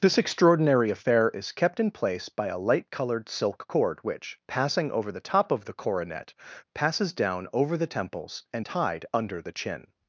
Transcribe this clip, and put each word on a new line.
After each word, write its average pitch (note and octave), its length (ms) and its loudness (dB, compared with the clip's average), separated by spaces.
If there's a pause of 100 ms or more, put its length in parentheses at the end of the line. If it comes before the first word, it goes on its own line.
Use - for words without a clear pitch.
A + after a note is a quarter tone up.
This F#3+ 160 6
extraordinary D#3+ 720 6
affair A2+ 400 4
is G2 220 -6
kept - 280 0
in A3 120 0
place F#2+ 360 -4
by G#2 200 -4
a F#2 100 -4
light G#2+ 320 0
colored A#2+ 400 -4
silk - 380 -2
cord F#2+ 340 0
which, - 460 -8
passing C#3 440 0
over G#2 200 -2
the F#2 100 -10
top - 300 0
of A2+ 140 -2
the - 80 -10
"Coronet," F2 600 -6 (400)
passes D#3+ 400 -2
down F#2 400 -2
over C#3+ 240 0
the D#3+ 80 0
temples F2+ 680 -8
and A2+ 140 -6
tied G#2+ 540 -4
under G2+ 260 -2
the E2+ 140 -10
chin. E2 320 -8 (220)